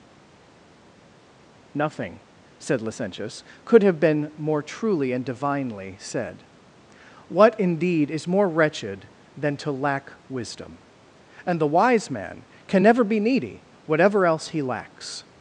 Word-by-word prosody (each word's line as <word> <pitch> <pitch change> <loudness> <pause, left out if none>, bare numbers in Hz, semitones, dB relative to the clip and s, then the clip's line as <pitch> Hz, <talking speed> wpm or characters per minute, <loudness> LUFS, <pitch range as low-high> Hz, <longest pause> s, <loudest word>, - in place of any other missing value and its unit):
"Nothing," - - -5 0.4
said - - -3
Licentius, - - -9 0.2
"could 230 -2 +7
have 190 -6 +3
been 150 -2 +1
more 155 -1 -2
truly 150 - -2
and 125 +1 -3
divinely 125 -8 -5
said. - - -8 0.8
What, 215 +6 +6
indeed, 170 -5 0
is 155 +1 -7
more 195 +2 +2
wretched 155 - -1 0.3
than 145 -1 -2
to 150 - -6
lack 140 0 -4 0.2
wisdom? 125 -5 -11 0.6
And 180 -2 -1
the 155 - +2
wise 210 - +3
man - - -10 0.2
can 190 -2 +3
never 235 +5 +7
be 220 0 0
needy, 230 +2 -1 0.2
whatever 185 +5 +4
else 160 -1 0
he 155 - -4
lacks." 125 -5 -8
155 Hz, 125 wpm, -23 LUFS, 140-195 Hz, 0.8 s, could